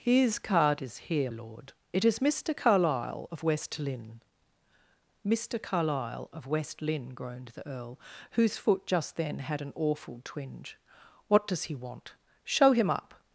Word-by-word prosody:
"His 245 -2 +5
card 150 -9 +3
is 130 -4 -8
here, 145 -6 -1
lord. 115 +3 -12 0.2
It 185 - +2
is 225 -1 +5
Mister 295 +2 +1
Carlyle, 175 - +2
of 165 -1 -9
West 155 0 0
Lynne." 120 -6 -7 1.0
"Mister 225 +2 0
Carlyle, 150 - -2
of 130 - -12
West 155 +1 -3
Lynne," 150 -5 -2
groaned 125 -1 -10
the - - -12
earl, 125 -1 -9 0.3
whose 230 -3 +3
foot 190 0 +2
just 175 -4 -1
then 155 -4 -3
had 145 +2 -4
an 140 -1 -8
awful 150 -6 -2
twinge, 140 -3 -10 0.5
"what 210 0 +6
does 180 -5 -2
he 155 - -5
want? 125 -1 -12 0.3
Show 270 -2 +7
him 230 -6 +4
up." - - -2
155 Hz, 155 wpm, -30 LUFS, 130-200 Hz, 1.0 s, Show